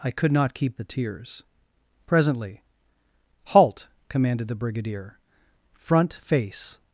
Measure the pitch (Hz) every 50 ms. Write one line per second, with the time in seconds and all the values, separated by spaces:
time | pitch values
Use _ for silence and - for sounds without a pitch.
0 | - 131 - - 165 156 143 147 143 131 - - 143 131 - - 110 - - 135
1 | 123 110 98 - 120 - - - - _ _ _ _ _ _ _ _ _ _ _
2 | _ - 170 165 151 151 135 120 110 98 92 - _ _ _ _ _ _ _ _
3 | _ _ _ _ _ _ _ _ _ - - 196 175 113 - - - _ _ _
4 | _ _ - 135 127 123 123 113 117 110 120 107 120 117 107 113 107 110 107 98
5 | 95 101 - _ _ _ _ _ _ _ _ _ _ _ _ _ _ - 165 160
6 | 170 160 - - _ - 160 135 110 98 - - - - - _ _ _